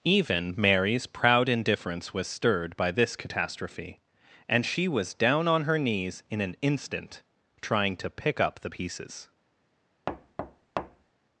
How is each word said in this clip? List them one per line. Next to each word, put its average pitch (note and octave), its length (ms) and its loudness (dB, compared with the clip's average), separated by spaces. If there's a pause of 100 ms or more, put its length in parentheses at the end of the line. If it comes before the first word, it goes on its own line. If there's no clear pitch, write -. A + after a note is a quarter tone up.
Even F#2 520 2
Mary's G2 520 4
proud B2 420 4
indifference G#2 640 -2
was F#2 160 -2
stirred F2 480 -2
by F2+ 120 0
this A2+ 280 2
catastrophe, - 840 -6 (480)
and A#2 180 2
she F3 220 0
was A#2 260 0
down D3+ 360 2
on D#3+ 160 2
her D#3+ 120 2
knees G#2 520 -2
in G#2+ 100 -4
an F#2+ 220 -4
instant, - 640 -4 (380)
trying G2+ 360 0
to F2+ 140 -6
pick - 280 -4
up E2 200 0
the F2+ 100 -10
pieces. - 600 -10 (2000)